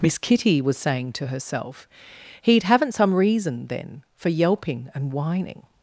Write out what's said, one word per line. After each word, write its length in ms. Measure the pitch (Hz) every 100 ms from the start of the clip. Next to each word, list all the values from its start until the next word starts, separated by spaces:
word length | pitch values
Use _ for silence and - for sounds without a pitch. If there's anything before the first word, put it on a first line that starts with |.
Miss 160 | 160 -
Kitty 440 | - 240 226 151
was 160 | 131 135
saying 360 | 151 127 127
to 140 | - 139
herself. 600 | 131 - 131 117 135 - - - - - -
"He'd 220 | - 233
haven't 300 | 185 247 294
some 220 | 226 202
reason 540 | 185 196 220 180 120 123
then 360 | 123 - 147 _
for 140 | _ 175
yelping 600 | 160 170 202 - 123 127
and 160 | 135 139
whining." 520 | 135 151 180 180 - _ _